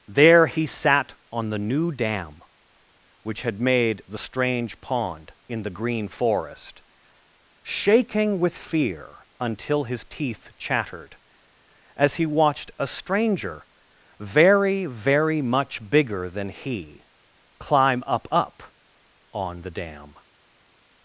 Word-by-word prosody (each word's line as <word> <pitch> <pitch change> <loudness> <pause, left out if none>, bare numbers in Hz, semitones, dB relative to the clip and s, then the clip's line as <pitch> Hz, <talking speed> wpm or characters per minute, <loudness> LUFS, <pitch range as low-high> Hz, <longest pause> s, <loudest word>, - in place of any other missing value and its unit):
There 160 +9 +9
he 160 0 -2
sat 140 -3 +2 0.2
on 115 -1 -4
the 105 -1 -3
new 140 +11 -1
dam, 110 - -4 0.8
which 110 +1 -7
had 115 -3 -4
made 120 -5 +2
the 105 +3 -9
strange 125 -2 -2
pond 95 -11 -5
in 115 -3 -6
the 105 - -5
Green 110 +2 -4
Forest, - - -3 0.8
shaking 215 -2 +2
with 175 -1 0
fear 145 - -4
until 125 +5 -2
his 120 -2 -5
teeth 120 0 -8
chattered, - - -4 0.8
as 145 -1 +3
he 165 - +1
watched 150 -1 +1
a 140 - -1
stranger 200 +5 -2 0.5
very, 195 - +5
very 145 +5 +1
much 130 -3 -2
bigger 105 -12 +2
than 100 +1 -7
he 95 - -9 0.6
climb 135 -3 +3
up - - -2
up - - 0 0.7
on 90 -4 -6
the 95 - -10
dam. 75 -4 -11
125 Hz, 115 wpm, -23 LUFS, 105-155 Hz, 0.8 s, There